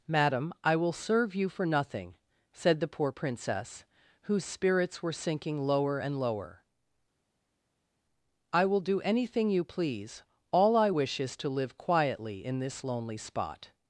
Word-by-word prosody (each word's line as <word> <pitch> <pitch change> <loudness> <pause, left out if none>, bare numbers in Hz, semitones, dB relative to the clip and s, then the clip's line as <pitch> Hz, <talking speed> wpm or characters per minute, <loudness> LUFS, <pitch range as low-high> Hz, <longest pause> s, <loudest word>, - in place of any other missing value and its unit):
'Madam, 150 -1 +3
I 160 0 +5
will 170 +1 +1
serve 225 +2 +1
you 195 -1 +1
for 190 +2 -4
nothing,' 135 - -1 0.4
said 165 -3 +3
the 170 - 0
poor 150 -2 -1
Princess, 130 -4 -5 0.4
whose 205 -4 0
spirits 185 -2 +1
were 170 - -1
sinking 155 -1 -3
lower 140 0 +2
and 140 +1 -3
lower. 120 -6 -4 1.9
'I 170 +2 +6
will 200 +1 +3
do 190 +1 0
anything 225 +2 +1
you 185 -3 +3
please; 135 - -5 0.3
all 200 +7 +6
I 215 -2 +6
wish 145 -8 0
is 130 -2 -4
to 150 - -4
live 135 -2 -3
quietly 120 - 0
in 130 0 -4
this 130 0 -6
lonely 120 -4 -5
spot. - - -7
155 Hz, 150 wpm, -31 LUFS, 130-185 Hz, 1.9 s, I